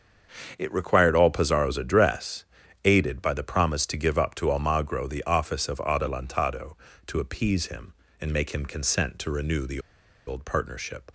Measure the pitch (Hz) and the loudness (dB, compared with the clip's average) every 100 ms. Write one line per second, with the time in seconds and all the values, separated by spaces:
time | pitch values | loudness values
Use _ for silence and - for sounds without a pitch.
0 | _ _ _ - - - 73 90 87 95 | _ _ _ -18 -16 -8 -4 -4 2 6
1 | 87 82 85 - 76 76 71 67 64 98 | 6 8 6 6 2 4 2 -2 2 4
2 | 85 55 - - - _ - _ 98 98 | 4 2 -10 -12 -16 _ -20 _ 4 4
3 | 73 64 78 67 - 92 82 71 - 76 | 4 -2 -2 -2 -2 2 2 0 -4 0
4 | 78 78 - - 80 71 73 78 73 64 | 0 2 0 0 0 2 2 0 0 -4
5 | 67 - - 85 78 78 - 71 - 73 | -4 -6 0 0 0 -6 -4 -4 -2 -2
6 | 65 67 64 - 69 62 - - - - | -2 -4 -4 -2 -2 -4 -12 -16 -20 -20
7 | - 76 69 - 107 92 - 57 57 _ | -6 -6 -4 -2 0 0 -2 -10 -14 _
8 | _ _ 78 73 73 76 71 78 69 - | _ _ -4 -2 -2 -6 -6 -4 -2 -2
9 | 76 - - 73 76 78 65 67 - _ | -4 -4 -4 -4 -2 -2 -2 -8 -10 _
10 | _ _ - 65 - 78 - 62 - - | _ _ -10 -10 -4 -4 -4 -10 -12 -12
11 | - | -14